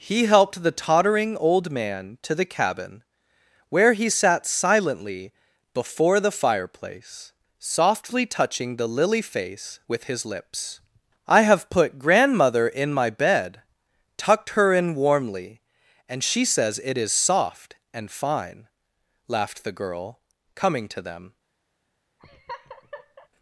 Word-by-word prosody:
He 230 Hz, +4 st, 0 dB
helped 195 Hz, -3 st, +4 dB
the 165 Hz, -, +2 dB
tottering 210 Hz, +8 st, +1 dB
old 180 Hz, +2 st, +1 dB
man 105 Hz, -4 st, -7 dB
to 160 Hz, -, -3 dB
the 185 Hz, +3 st, -3 dB
cabin, -, -, -5 dB, 0.7 s
where 240 Hz, +2 st, +5 dB
he 225 Hz, 0 st, -2 dB
sat 175 Hz, -4 st, +2 dB
silently 105 Hz, -, 0 dB, 0.4 s
before 160 Hz, -, +1 dB
the 205 Hz, 0 st, 0 dB
fireplace -, -, -5 dB, 0.3 s
softly 240 Hz, +4 st, 0 dB
touching 125 Hz, -, -4 dB
the 120 Hz, -2 st, -3 dB
lily 205 Hz, -, 0 dB
face -, -, -9 dB
with -, -, -5 dB
his -, -, -6 dB
lips. -, -, -9 dB, 0.5 s
"I 210 Hz, -, +7 dB
have 205 Hz, -6 st, +3 dB
put 170 Hz, -6 st, 0 dB
grandmother 170 Hz, -, +4 dB
in 140 Hz, +2 st, -4 dB
my 125 Hz, -4 st, 0 dB
bed, 110 Hz, -, 0 dB, 0.5 s
tucked 215 Hz, +2 st, +1 dB
her 200 Hz, -3 st, +3 dB
in 175 Hz, -2 st, +1 dB
warmly, 115 Hz, -7 st, -2 dB, 0.5 s
and 125 Hz, +1 st, -9 dB
she 245 Hz, +2 st, +1 dB
says 110 Hz, -, +1 dB
it 130 Hz, -1 st, -5 dB
is 110 Hz, -4 st, -2 dB
soft -, -, +1 dB, 0.2 s
and 110 Hz, -3 st, -12 dB
fine," -, -, -6 dB, 0.6 s
laughed -, -, -5 dB
the -, -, -7 dB
Girl, 95 Hz, +4 st, -10 dB, 0.3 s
coming 130 Hz, -, -2 dB
to -, -, -10 dB
them. 90 Hz, +2 st, -15 dB
165 Hz, 125 wpm, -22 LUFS, -, 0.7 s, I